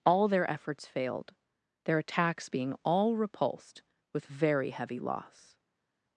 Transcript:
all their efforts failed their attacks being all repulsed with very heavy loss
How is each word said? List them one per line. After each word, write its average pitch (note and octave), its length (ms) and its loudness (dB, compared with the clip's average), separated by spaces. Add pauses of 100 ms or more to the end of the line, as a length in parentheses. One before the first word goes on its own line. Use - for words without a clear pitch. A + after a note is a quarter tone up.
all F#3+ 220 6
their F#3 220 2
efforts - 380 -8
failed B2 480 -6 (480)
their D#3+ 160 2
attacks E3+ 500 -2
being C3 280 -2 (100)
all G3+ 320 2
repulsed - 680 -4 (300)
with D3 140 -4
very C#3+ 440 0
heavy B2 280 -8
loss - 580 -8 (600)